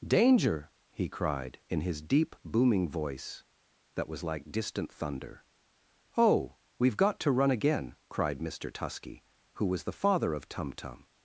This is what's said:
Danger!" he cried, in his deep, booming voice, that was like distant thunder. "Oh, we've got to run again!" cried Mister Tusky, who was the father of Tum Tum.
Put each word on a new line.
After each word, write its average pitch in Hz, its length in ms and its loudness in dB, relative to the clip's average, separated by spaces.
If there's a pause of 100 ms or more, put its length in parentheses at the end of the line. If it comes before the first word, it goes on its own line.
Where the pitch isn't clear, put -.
Danger!" 139 640 4 (180)
he - 180 -2
cried, 69 520 -2 (100)
in 82 120 0
his 80 200 -2
deep, 135 420 2
booming 101 460 2
voice, 73 540 -6 (500)
that - 160 -4
was 78 120 -6
like 78 300 -6
distant 101 400 -4
thunder. 65 500 -8 (760)
"Oh, 131 380 4 (220)
we've 123 200 2
got 202 220 2
to 151 120 2
run 135 180 4
again!" 107 460 0 (140)
cried 73 320 -2
Mister 78 280 -6
Tusky, - 540 -8 (320)
who 104 120 -2
was 90 180 0
the - 120 -6
father 139 380 2
of 71 140 -6
Tum 73 240 -6
Tum. - 340 -14 (200)